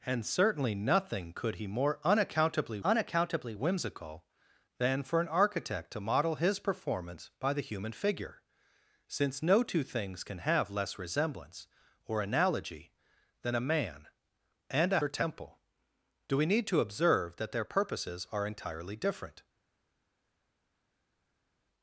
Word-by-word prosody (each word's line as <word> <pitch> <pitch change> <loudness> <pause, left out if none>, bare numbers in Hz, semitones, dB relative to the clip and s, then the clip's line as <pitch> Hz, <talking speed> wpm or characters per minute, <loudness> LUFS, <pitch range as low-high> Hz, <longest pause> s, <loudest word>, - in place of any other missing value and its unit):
And 125 -4 -1
certainly 145 - +3
nothing 105 - +1
could 115 +2 -3
he 105 - -6
more 135 +10 0
unaccountably 155 - +2
unaccountably 170 - +1
whimsical, 100 - -3 0.5
than 130 +2 +1
for 165 +4 +2
an 170 - -2
architect 200 +6 +1
to 110 - -7
model 150 +10 +2
his 190 +5 +2
performance 90 - -4
by 135 +1 +1
the 145 - -1
human 110 -2 -6
figure, 205 - -3 0.6
since 140 -1 -1
no 190 +9 +6
two 165 - -1
things 100 -8 -5
can 95 -3 -8
have 90 - +2
less 100 0 -3
resemblance 145 - -3 0.4
or 110 -1 -1
analogy, 100 - 0 0.5
than 120 0 -1
a 120 - +2
man, 115 - -1 0.6
and 170 +7 +3
a 190 - +5
or 145 - +2
temple: 155 +3 -4 0.7
do 135 - +1
we 150 - +4
need 210 +7 +2
to 170 - +4
observe 100 - +2
that 110 - -5
their 115 -2 -1
purposes 110 - -2
are 105 -1 -1
entirely 100 -2 -7
different? 195 - -4
135 Hz, 135 wpm, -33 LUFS, 105-170 Hz, 0.7 s, no